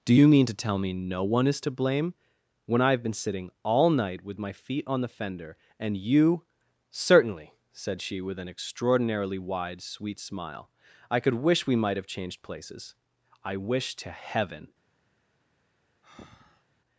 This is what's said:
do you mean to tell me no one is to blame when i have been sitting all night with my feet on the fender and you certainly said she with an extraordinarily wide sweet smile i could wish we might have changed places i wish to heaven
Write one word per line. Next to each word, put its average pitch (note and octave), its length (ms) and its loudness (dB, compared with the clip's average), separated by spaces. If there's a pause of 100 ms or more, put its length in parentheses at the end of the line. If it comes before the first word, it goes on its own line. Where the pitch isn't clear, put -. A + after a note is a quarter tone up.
do A#2+ 120 6
you C#3+ 160 10
mean C#3 160 8
to A2+ 80 -2
tell G2+ 260 -2
me F#2+ 140 -2
no F#2 320 -4
one A#2+ 200 2
is C#3 160 0
to D3 100 -4
blame C3+ 420 -2 (540)
when A#2+ 140 2
i C3+ 100 4
have B2 120 0
been A2 100 -4
sitting F#2+ 380 -6 (140)
all B2+ 240 4
night F#2+ 340 0
with G2 160 -10
my G2+ 140 -6
feet - 340 -8
on C3 140 -2
the B2 80 -4
fender F2+ 480 -10 (200)
and G#2+ 200 -4
you D3+ 480 2 (440)
certainly A2 640 4 (200)
said F#2+ 280 -6
she F#2+ 200 -6
with F#2 180 -6
an F2+ 80 -10
extraordinarily G#2+ 920 -2
wide F2+ 440 -6
sweet - 380 -10
smile E2 500 -10 (400)
i B2 80 2
could B2 160 0
wish D#3+ 320 2
we C3 80 2
might G#2 220 2
have F#2+ 100 -8
changed F2+ 360 -10
places - 520 -14 (480)
i G2 140 -6
wish A#2 400 -4
to - 160 -12
heaven E2 560 -6 (2250)